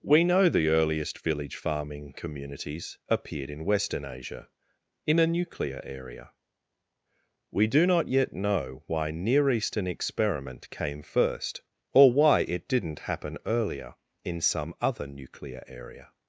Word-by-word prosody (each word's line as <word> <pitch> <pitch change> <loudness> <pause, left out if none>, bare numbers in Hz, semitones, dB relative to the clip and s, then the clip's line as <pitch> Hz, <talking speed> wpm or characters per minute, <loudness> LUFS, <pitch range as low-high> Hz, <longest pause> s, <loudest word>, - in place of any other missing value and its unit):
We 150 +3 +6
know 180 +1 +5
the 80 - +2
earliest 80 -1 +1
village 75 -3 -3
farming 75 -2 -5
communities 75 +1 -8
appeared 70 -1 -2
in 75 +2 -8
western 100 0 0
Asia, 65 0 -10 0.6
in 155 +2 +4
a 165 - +6
nuclear 165 - -3
area. 65 -2 -11 1.2
We 105 +2 +3
do 150 +9 +5
not 175 -2 +3
yet 135 0 +2
know 80 -8 -2
why 80 -1 -2
Near 125 - +2
Eastern 110 -4 0
experiment 80 -7 -3
came 75 +1 -5
first, - - -1 0.3
or 135 -1 +9
why 150 +3 +6
it 90 0 -4
didn't 85 - -1
happen - - -5
earlier 100 - -2 0.3
in 85 -1 -4
some 80 0 0
other 75 - -1
nuclear 70 -1 -12
area. - - -13
80 Hz, 135 wpm, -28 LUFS, 70-120 Hz, 1.2 s, or